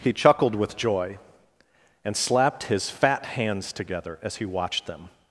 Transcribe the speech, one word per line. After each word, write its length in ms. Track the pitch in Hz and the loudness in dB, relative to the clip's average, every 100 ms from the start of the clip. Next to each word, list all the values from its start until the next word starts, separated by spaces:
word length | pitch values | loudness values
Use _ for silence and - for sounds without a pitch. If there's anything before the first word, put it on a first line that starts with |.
He 120 | 131 | 0
chuckled 420 | 110 151 - 127 | 6 6 8 2
with 200 | 107 104 | 0 -4
joy, 440 | - 117 98 92 101 - _ _ _ _ _ _ _ | -2 -2 -2 -4 -10 -20 _ _ _ _ _ _ _
and 140 | 104 98 | -6 -4
slapped 460 | - 123 135 - | 2 4 4 0
his 260 | - 101 - | -2 -2 -2
fat 360 | - 135 139 | 2 2 2
hands 460 | - - 110 98 90 | -4 -4 -2 -4 -6
together 460 | - 90 87 87 80 | -10 -8 -8 -8 -8
as 140 | 104 - | -8 -6
he 80 | |
watched 420 | 104 92 90 - - | -6 -4 -4 -4 -8
them. 240 | 78 90 _ _ | -14 -16 _ _